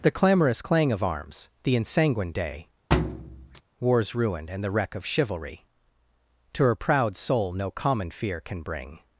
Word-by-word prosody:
The 155 - +5
clamorous 175 - +4
clang 155 -7 +3
of 95 - -4
arms, 75 -4 -4
the 130 - +3
ensanguined 115 - +3
day, - - -6 1.1
War's 120 -4 +2
ruin 100 -10 -2
and 95 +2 -7
the 100 - -2
wreck 105 -1 -1
of - - -9
chivalry - - -2 0.9
To - - +2
her - - +5
proud 105 -6 +1
soul 100 -1 +1
no 95 +1 -4
common 105 - -2
fear 95 -6 -5
can 90 -1 -10
bring. 75 -1 -9
105 Hz, 155 wpm, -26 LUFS, 90-125 Hz, 1.1 s, The